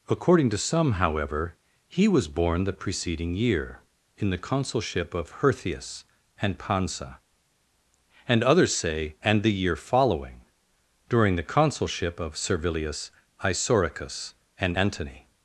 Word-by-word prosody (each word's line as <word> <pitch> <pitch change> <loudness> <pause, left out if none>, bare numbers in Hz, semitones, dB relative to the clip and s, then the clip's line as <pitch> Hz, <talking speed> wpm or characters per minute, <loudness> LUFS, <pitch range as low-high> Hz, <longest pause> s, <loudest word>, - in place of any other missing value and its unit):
According 170 -7 +5
to 105 - -1
some, 160 - +2
however, 80 -2 -1 0.3
he 190 +5 +3
was 175 - +4
born 85 +4 0
the 95 -1 -2
preceding 85 -3 -4
year, 95 - -1 0.4
in 105 - -1
the 90 - -1
consulship 130 +3 -3
of - - -5
Hirtius - - -1 0.4
and 95 -4 -1
Pansa; 95 -3 -3 1.1
and - - +4
others - - +6
say, 80 -1 -2
and 105 -1 +3
the 110 - +5
year 95 -4 0
following, 80 - +1 0.7
during 110 -6 +4
the 85 - -3
consulship 130 - 0
of 80 -3 -7
Servilius 80 -5 -3 0.3
Isauricus - - 0 0.2
and 95 -2 -1
Antony. 95 -8 -2
95 Hz, 125 wpm, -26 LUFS, 80-110 Hz, 1.1 s, others